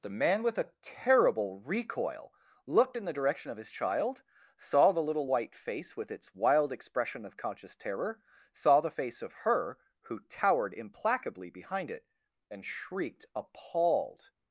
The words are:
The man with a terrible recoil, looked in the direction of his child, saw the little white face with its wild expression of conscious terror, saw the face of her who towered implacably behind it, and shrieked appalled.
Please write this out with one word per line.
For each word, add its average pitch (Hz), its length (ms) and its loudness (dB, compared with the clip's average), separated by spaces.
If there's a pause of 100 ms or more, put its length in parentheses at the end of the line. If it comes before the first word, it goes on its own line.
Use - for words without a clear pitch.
The 104 80 -8
man 147 320 0
with 226 160 -2
a 175 140 -4 (100)
terrible 127 720 2
recoil, 107 760 -6 (320)
looked 202 320 2
in 220 80 -6
the 175 100 -6
direction 139 380 -2
of 104 60 -8
his 110 120 -12
child, 127 540 -2 (320)
saw 156 360 4
the 165 100 0
little 151 260 -2
white 127 300 -2
face - 400 -8
with 107 140 -8
its - 240 -12
wild 131 380 4
expression 120 520 -6
of 92 120 -14
conscious 98 380 -10
terror, 135 480 -4 (300)
saw 143 280 6
the 156 120 -4
face 127 320 -4
of 110 100 -8 (120)
her 127 340 0 (220)
who - 200 -8
towered 131 540 0
implacably 107 760 -4
behind 151 400 -8
it, 82 160 -10 (440)
and 101 140 -12
shrieked - 680 -8
appalled. - 960 -2 (200)